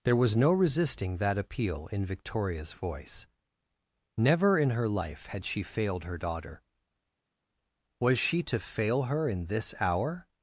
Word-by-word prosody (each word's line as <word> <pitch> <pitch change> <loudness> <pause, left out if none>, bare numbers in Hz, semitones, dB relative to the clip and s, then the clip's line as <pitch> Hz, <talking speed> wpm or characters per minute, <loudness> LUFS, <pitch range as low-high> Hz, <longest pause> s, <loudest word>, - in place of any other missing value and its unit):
There 120 -1 +4
was 120 -3 +4
no 135 +8 +6
resisting 160 - +3
that 100 +2 0
appeal 100 - -4
in 100 -2 -2
Victoria's 95 -4 -4
voice. - - -5 0.9
Never 170 - +5
in 145 -3 +3
her 120 -1 0
life 95 -7 -4
had - - -8
she - - -2
failed 100 -6 -3
her 90 0 -6
daughter. 80 -1 -7 1.4
Was 125 0 +4
she 170 +1 +3
to 120 - -1
fail 115 +5 -1
her 150 +3 -1
in 90 -5 -4
this 110 +4 +1
hour? 145 - -1
110 Hz, 150 wpm, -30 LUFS, 95-140 Hz, 1.4 s, no